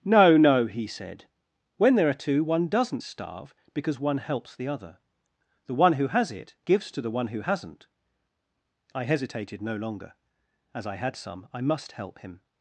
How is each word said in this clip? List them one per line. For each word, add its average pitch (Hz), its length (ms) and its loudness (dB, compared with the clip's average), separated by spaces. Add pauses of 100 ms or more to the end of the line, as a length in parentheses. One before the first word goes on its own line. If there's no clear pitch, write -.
"No, 190 320 8
no," 139 300 6
he 107 220 -6
said; 90 380 -14 (520)
"when 247 180 4
there 175 140 4
are 135 40 2
two, 143 300 0
one 165 240 0
doesn't 196 360 -2
starve, 90 520 -14 (200)
because 143 260 -4
one 143 200 -2
helps - 360 -8
the 127 120 -8
other. 107 320 -10 (640)
The 127 100 -6
one 170 180 4
who 139 140 0
has 151 240 -2
it - 240 -14 (100)
gives 202 280 2
to 147 80 -6
the 113 100 -4
one 123 180 -2
who 110 120 -6
hasn't." 156 480 -6 (1040)
I 127 120 -6
hesitated 117 560 -4
no 110 140 -6
longer. 104 380 -8 (640)
As 110 100 -10
I 98 120 -8
had 127 200 -6
some 95 360 -14
I 123 80 -10
must 143 320 -4
help - 260 -12
him. 92 220 -16 (200)